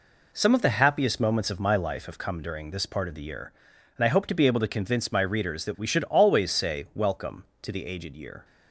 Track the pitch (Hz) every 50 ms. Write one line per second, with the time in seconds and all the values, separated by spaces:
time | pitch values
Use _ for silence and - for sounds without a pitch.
0 | _ _ _ _ _ _ _ - - 220 247 247 - 143 107 104 131 143 143 -
1 | 135 120 - - 120 110 113 113 101 - 101 87 98 98 107 98 87 78 71 -
2 | - - 82 - - - 90 82 73 85 78 78 78 76 95 98 - - - 104
3 | 92 87 76 76 73 76 71 52 - - _ _ _ _ _ _ _ _ _ -
4 | 117 117 127 196 202 - 196 165 147 131 117 120 110 104 - 110 95 92 123 120
5 | - - - 98 95 90 104 110 95 90 76 78 - 104 101 - 107 113 - 165
6 | - - - 165 208 208 165 113 95 82 - - 95 85 78 73 71 - _ -
7 | 107 98 - _ - 69 50 50 - _ _ _ - - 95 95 73 - 92 90
8 | 82 80 67 76 71 57 50 - - _ _ _ _ _